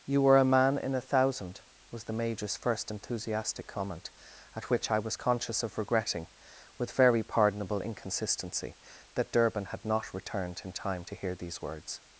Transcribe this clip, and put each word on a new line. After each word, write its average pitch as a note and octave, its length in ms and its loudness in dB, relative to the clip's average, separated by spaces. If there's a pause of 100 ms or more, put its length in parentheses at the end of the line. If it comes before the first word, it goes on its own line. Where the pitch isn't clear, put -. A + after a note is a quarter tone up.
"You C#3 160 4
were C3+ 140 10
a C3+ 60 8
man C3 360 4
in C3+ 160 -2
a B2+ 60 0
thousand," C3 600 0 (300)
was A#2 140 -10
the A2+ 80 -4
major's A2+ 440 -2
first - 340 -2
enthusiastic A2 800 -4
comment; G2 440 -8 (440)
at - 140 -8
which A#2+ 200 2
I A2 80 4
was G#2+ 200 -4
conscious B2 440 -2
of A2 160 -4
regretting, G#2+ 500 0 (500)
with A#2+ 140 -2
very B2 300 6
pardonable G#2 600 2
inconsistency, - 960 -6 (400)
that B2 160 -2
Durbin A2 340 2
had - 180 -10
not A2 300 -2
returned F#2 500 -6
in F#2+ 80 -8
time F#2 320 -6
to F#2 120 -10
hear F#2 180 -4
these F2 280 -8
words. D#2 400 -8 (180)